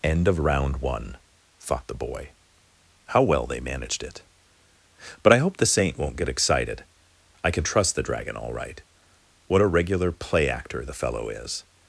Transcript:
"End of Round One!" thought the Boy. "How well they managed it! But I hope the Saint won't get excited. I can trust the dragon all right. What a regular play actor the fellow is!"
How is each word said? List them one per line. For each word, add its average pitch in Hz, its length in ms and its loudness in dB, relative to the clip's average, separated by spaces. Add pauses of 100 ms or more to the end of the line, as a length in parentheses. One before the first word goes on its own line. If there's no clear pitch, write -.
"End 80 240 2
of 90 120 2
Round 69 380 0
One!" 64 420 -6 (420)
thought - 280 -6
the - 60 -10
Boy. - 360 -8 (800)
"How 123 140 4
well 73 240 2
they 62 140 -8
managed 62 420 -8
it! - 200 -14 (1000)
But 107 120 8
I 123 60 6
hope 185 180 0
the - 80 4
Saint 92 320 2
won't 69 180 -2
get 65 140 -2
excited. 60 560 0 (580)
I - 60 2
can - 140 -2
trust - 320 2
the 65 60 -2
dragon 55 340 -6
all 57 180 -8
right. - 280 -10 (680)
What 95 140 6
a 104 60 6
regular 87 420 2
play 80 380 0
actor 62 380 -6
the 76 80 -12
fellow 57 340 -4
is!" 55 380 -10 (240)